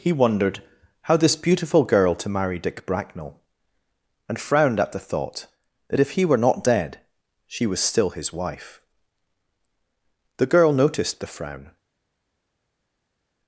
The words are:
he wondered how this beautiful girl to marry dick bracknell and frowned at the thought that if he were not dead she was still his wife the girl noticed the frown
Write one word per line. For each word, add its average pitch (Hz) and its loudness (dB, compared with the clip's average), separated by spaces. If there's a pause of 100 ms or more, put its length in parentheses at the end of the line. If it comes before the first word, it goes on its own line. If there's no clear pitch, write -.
he 175 0
wondered 110 2 (380)
how - 2
this 160 2
beautiful 175 2
girl 95 4
to - -8
marry 95 -4
dick - -8
bracknell - -8 (880)
and 113 -6
frowned 139 2
at - -2
the 95 -8
thought - -8 (440)
that 131 -2
if 139 2
he 185 0
were 147 2
not 120 0
dead 98 -2 (500)
she - -4
was 95 -2
still 101 0
his 78 -10
wife 82 -10 (1600)
the 131 0
girl 165 4
noticed 139 0
the - -10
frown 71 -14 (1800)